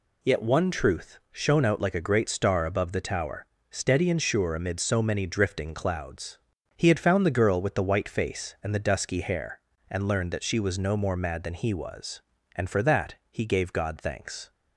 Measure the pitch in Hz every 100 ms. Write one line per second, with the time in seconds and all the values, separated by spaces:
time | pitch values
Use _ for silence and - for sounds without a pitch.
0 | _ _ - 127 113 139 185 - 113 82
1 | - - _ - - 147 117 104 98 87
2 | 85 104 - - 107 92 80 95 90 95
3 | - 92 76 - - _ _ - - 135
4 | 175 165 - 113 87 80 90 85 - 117
5 | 110 104 90 98 101 - 76 78 92 80
6 | 69 65 - - _ _ _ _ 170 160
7 | 175 190 185 120 110 90 98 - 95 101
8 | - - 80 - - - 104 104 104 95
9 | - 90 - 87 55 - _ _ _ 98
10 | 101 101 87 85 - 117 98 92 95 104
11 | 98 92 87 82 82 87 120 90 69 -
12 | - - _ _ _ - 92 98 127 127
13 | 82 - _ - 110 95 90 - 80 80
14 | 82 62 - - - _ _